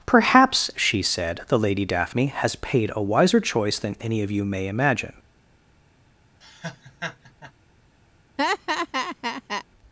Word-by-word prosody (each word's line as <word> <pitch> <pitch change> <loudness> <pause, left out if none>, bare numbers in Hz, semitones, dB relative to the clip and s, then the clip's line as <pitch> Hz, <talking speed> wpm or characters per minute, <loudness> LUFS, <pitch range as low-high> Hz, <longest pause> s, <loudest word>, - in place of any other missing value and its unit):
"Perhaps," 255 +2 +6
she - - +2
said, - - -2
"the - - +2
Lady 100 -2 -1
Daphne 95 +8 -1
has 120 -4 -3
paid 115 -7 -1
a 110 - -3
wiser 145 - +4
choice 105 - -1
than 105 -3 -6
any 115 -1 -3
of 100 0 -5
you 100 0 -2
may 95 -1 -4
imagine." 125 +9 0
110 Hz, 105 wpm, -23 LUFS, 100-135 Hz, -, Perhaps